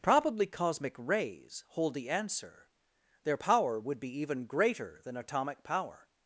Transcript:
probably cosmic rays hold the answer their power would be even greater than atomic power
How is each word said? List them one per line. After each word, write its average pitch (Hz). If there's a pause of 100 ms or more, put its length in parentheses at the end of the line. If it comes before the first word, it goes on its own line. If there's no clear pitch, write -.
probably 240
cosmic 160
rays 120
hold 160
the 123
answer 175 (540)
their 147
power 170
would 123
be 131
even 143
greater 139
than 123
atomic 135
power 156 (160)